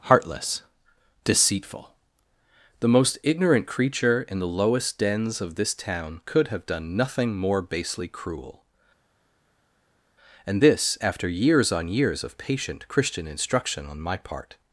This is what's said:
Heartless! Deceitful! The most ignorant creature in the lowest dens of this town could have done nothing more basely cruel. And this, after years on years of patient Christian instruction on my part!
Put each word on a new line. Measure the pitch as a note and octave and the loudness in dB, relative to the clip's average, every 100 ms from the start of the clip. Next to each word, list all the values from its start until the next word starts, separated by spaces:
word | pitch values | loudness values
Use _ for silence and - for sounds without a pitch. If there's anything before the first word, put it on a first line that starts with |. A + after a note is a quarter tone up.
Heartless! | - C3 E2+ D#2 - - _ _ _ _ _ _ | 6 6 6 -8 -8 -8 _ _ _ _ _ _
Deceitful! | - G2+ - G2 - - - _ _ _ _ _ _ _ _ _ | 0 4 4 2 -6 -16 -16 _ _ _ _ _ _ _ _ _
The | A#2 | 6
most | B2 C3 - | 6 6 2
ignorant | - E3 F3+ B2+ - | 0 2 4 4 2
creature | - C3 - A#2+ A#2+ - | -2 -2 2 2 0 -2
in | G2 | -4
the | F2+ | -2
lowest | F2+ G#2 B2 - - | 0 2 2 -2 -2
dens | G2+ G#2 A2+ A2+ | 0 0 -2 -4
of | F2+ | -6
this | E2 G#2 | -4 -4
town | - - F2 D#2+ D#2+ | -4 -6 -6 -6 -12
could | - D#3 D3+ | 0 0 0
have | G2+ | -4
done | - E2+ E2 | -6 -6 -4
nothing | F#2+ C3 - A#2+ G2 | -2 -2 -2 -2 0
more | F#2+ G2 | 0 0
basely | F2+ E2+ F2 - F2+ | -2 -6 -6 -8 -10
cruel. | - - D#2 B1+ - _ _ _ _ _ _ _ _ _ _ _ _ _ _ _ _ _ - - | -10 -10 -10 -12 -18 _ _ _ _ _ _ _ _ _ _ _ _ _ _ _ _ _ -14 -4
And | G2+ | 6
this, | D3 - - - | 6 6 0 -2
after | G#2 - F2+ | -2 -2 -4
years | F2 C3 D#3 A2+ | 0 4 4 4
on | E2+ E2 | 0 -2
years | A2 C3 D#2 | 0 0 -2
of | - - | -8 -10
patient | - C3+ - D2 - | -6 -4 -4 -10 -2
Christian | - C3+ - D#2 | 0 0 -4 -8
instruction | D2 - B2+ - - | -6 -2 -2 -2 -8
on | C#2+ D2 | -8 -8
my | E2 F#2+ | -6 -6
part! | - C#2 - - _ | -6 -12 -12 -20 _